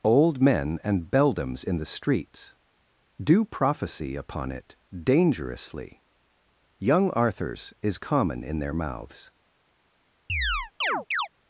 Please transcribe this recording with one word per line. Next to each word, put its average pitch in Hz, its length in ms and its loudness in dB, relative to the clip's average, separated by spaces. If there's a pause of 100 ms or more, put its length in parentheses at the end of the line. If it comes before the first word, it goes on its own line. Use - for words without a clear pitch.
"Old 135 380 4
men 82 420 2
and 92 280 0
beldams 90 520 0
in 90 140 -2
the 78 80 -2
streets - 680 -4 (680)
Do 190 220 6
prophecy 87 720 -2
upon 69 360 -6
it - 240 -12 (180)
dangerously; 82 1080 0 (760)
Young 165 320 4
Arthur's 95 720 -2
is 104 160 -2
common 87 440 0
in 76 180 -4
their 71 140 -2
mouths." 67 560 -6 (2250)